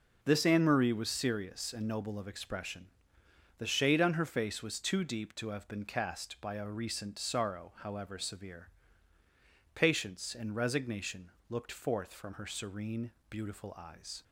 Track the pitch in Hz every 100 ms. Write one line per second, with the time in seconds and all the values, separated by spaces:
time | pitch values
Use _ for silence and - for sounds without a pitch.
0 | _ _ 139 151 165 165 160 139 123 110
1 | 113 - 131 110 92 - - 117 110 110
2 | 104 104 98 95 - 98 90 - 92 _
3 | _ _ _ - _ _ 110 - 139 156
4 | 175 165 156 127 107 - 110 - - 190
5 | 165 113 107 - 113 104 - 104 101 123
6 | 101 - - - 104 104 104 107 113 -
7 | 104 - - 127 110 90 87 - 104 101
8 | 95 92 - 92 95 85 85 - _ _
9 | _ _ _ _ _ _ _ - 160 156
10 | 101 90 - 120 110 107 120 139 123 104
11 | - 95 90 _ _ 117 - - - 110
12 | 87 - 104 98 101 - 104 101 107 113
13 | 117 _ _ 107 104 101 101 - 85 85
14 | - - _